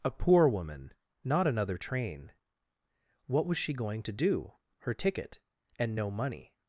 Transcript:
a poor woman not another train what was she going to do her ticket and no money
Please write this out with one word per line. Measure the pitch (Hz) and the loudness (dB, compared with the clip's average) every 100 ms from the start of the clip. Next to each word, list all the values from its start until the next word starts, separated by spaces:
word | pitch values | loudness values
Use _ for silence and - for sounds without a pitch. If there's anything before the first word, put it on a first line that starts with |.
a | - | -4
poor | - - 175 151 | 0 6 8 8
woman | 101 80 71 67 _ _ _ | 4 -4 -10 -14 _ _ _
not | 127 160 | -2 2
another | 180 113 98 90 | 2 2 0 -2
train | - 127 113 71 78 _ _ _ _ _ _ _ _ _ - | -4 -4 -4 -8 -14 _ _ _ _ _ _ _ _ _ -2
what | 131 165 | 0 2
was | 170 | -2
she | - | -2
going | 135 107 107 | -2 -2 -4
to | 107 | -6
do | 104 175 120 64 _ _ _ | 0 2 2 -4 _ _ _
her | - | -6
ticket | 113 196 - - - _ _ _ - | -2 -2 -2 -10 -16 _ _ _ -4
and | 117 | -2
no | 110 104 | 0 -2
money | 101 135 78 64 _ | -2 -4 -6 -14 _